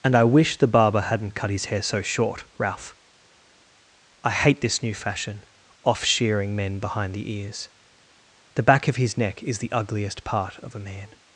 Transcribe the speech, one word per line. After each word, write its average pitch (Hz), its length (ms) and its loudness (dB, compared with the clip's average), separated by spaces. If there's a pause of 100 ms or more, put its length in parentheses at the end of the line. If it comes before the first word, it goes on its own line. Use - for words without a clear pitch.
And 131 120 4
I 117 80 8
wish 139 340 6
the 139 100 6
barber 110 340 6
hadn't 104 340 -2
cut 107 140 -4
his 101 160 -2
hair 101 160 -4
so 104 200 -2
short, 104 440 -2 (120)
Ralph. - 380 -6 (1300)
I 120 80 0
hate 139 300 2
this - 200 -2
new 113 120 -4
fashion 104 520 -8 (380)
off 117 200 0
shearing 104 520 0
men 98 240 -2
behind 101 340 -4
the 104 180 -8
ears. 104 380 -10 (880)
The 127 80 0
back 135 240 6
of 135 100 0
his 123 200 0
neck 104 240 -2
is 120 180 -6
the 120 120 -6
ugliest 104 520 -4
part 95 360 -4
of - 160 -16
a 110 40 -10
man." 98 360 -12 (200)